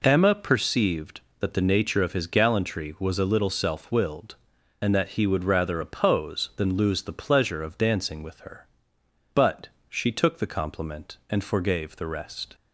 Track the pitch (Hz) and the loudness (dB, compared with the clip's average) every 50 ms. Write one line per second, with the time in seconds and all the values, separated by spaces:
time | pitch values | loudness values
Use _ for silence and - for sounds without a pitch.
0 | - 131 139 156 185 202 202 202 - - 135 110 - - - 127 107 95 85 78 | 6 6 6 6 6 4 4 2 2 2 2 2 2 -2 0 2 2 2 0 -2
1 | 76 - - - _ _ _ _ - 92 - 98 92 95 95 104 107 - - 101 | -6 -10 -16 -20 _ _ _ _ -6 -2 0 0 2 4 4 2 2 0 0 0
2 | 92 85 - 95 82 82 - 107 107 117 113 101 90 - - 85 78 76 78 _ | 0 0 -2 -4 -6 0 2 2 4 4 2 0 -2 -2 -6 -8 -8 -8 -8 _
3 | 95 95 92 98 95 95 107 107 101 95 - - - 87 78 78 - - 117 117 | -4 -2 0 0 0 2 2 0 0 -2 -2 -2 -2 -2 -4 -4 -8 -2 -2 0
4 | 98 80 76 78 - - - _ _ _ _ _ _ _ _ _ 107 101 101 98 | 0 -2 -6 -10 -14 -18 -20 _ _ _ _ _ _ _ _ _ 0 2 2 2
5 | 90 - - - 107 98 95 92 90 95 95 90 90 87 87 82 78 - - - | 0 0 -2 0 2 2 2 0 2 2 2 2 2 0 -2 -4 -6 -8 -2 0
6 | - 196 139 85 78 76 80 - - - _ - 101 95 92 95 104 104 95 90 | 2 2 2 2 0 -6 -8 -8 -10 -10 _ -2 -2 0 2 2 2 2 0 -2
7 | - - 80 - - - 143 139 127 - 87 78 78 78 80 - 110 110 110 98 | -6 -10 -12 -12 -2 2 2 2 2 0 -4 -6 -8 -10 -4 -2 0 0 0 0
8 | - - 85 78 76 78 - _ - - - - - _ _ _ _ _ _ _ | -2 -6 -8 -10 -12 -14 -14 _ -18 -18 -18 -18 -20 _ _ _ _ _ _ _
9 | _ _ _ _ _ _ _ 143 135 101 - - - - _ _ _ _ - - | _ _ _ _ _ _ _ 2 2 2 0 -4 -18 -20 _ _ _ _ -10 -4
10 | - 123 113 - - 165 - - 107 - - - 78 78 - - 80 80 76 76 | -4 -2 0 2 0 0 0 -2 -6 -4 -4 -4 -4 -6 -6 -8 -8 -8 -8 -10
11 | - - - _ _ _ 107 104 - - - 101 87 95 90 85 78 78 - - | -14 -16 -20 _ _ _ -4 -2 -2 0 -2 0 0 0 -2 -2 -4 -8 -8 -8
12 | 85 82 80 76 78 - - - - - - _ _ _ | -6 -6 -6 -8 -8 -10 -12 -14 -14 -14 -16 _ _ _